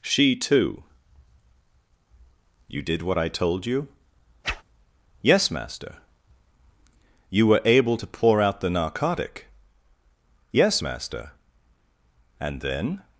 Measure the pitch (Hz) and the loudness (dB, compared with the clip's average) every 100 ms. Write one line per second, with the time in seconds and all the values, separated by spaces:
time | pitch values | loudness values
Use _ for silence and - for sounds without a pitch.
0 | - - 139 127 - 143 80 50 - _ | -2 2 2 2 2 2 2 -4 -16 _
1 | _ _ _ _ _ _ _ _ _ _ | _ _ _ _ _ _ _ _ _ _
2 | _ _ - _ _ _ _ 71 71 82 | _ _ -20 _ _ _ _ -8 -4 -4
3 | 87 85 82 - 87 92 110 131 147 _ | -2 -2 -2 -2 -2 -2 -4 -6 -6 _
4 | _ _ _ _ - - _ _ _ _ | _ _ _ _ -10 -10 _ _ _ _
5 | _ _ 113 190 - 73 57 - - - | _ _ 2 2 2 -6 -8 -14 -16 -18
6 | _ _ _ _ _ _ _ _ _ _ | _ _ _ _ _ _ _ _ _ _
7 | _ _ _ 95 110 107 113 127 117 117 | _ _ _ 2 4 4 6 4 4 -2
8 | - - 113 107 101 - 90 90 78 - | -6 2 4 4 2 0 -2 -2 -2 -2
9 | 156 175 - - - - _ _ _ _ | -4 -2 -6 -10 -20 -20 _ _ _ _
10 | _ _ _ _ _ 117 208 - 73 62 | _ _ _ _ _ 2 2 0 -4 -8
11 | - 58 - _ _ _ _ _ _ _ | -10 -10 -12 _ _ _ _ _ _ _
12 | _ _ _ _ 73 67 67 67 110 196 | _ _ _ _ -8 -6 -6 -4 -4 -8
13 | _ | _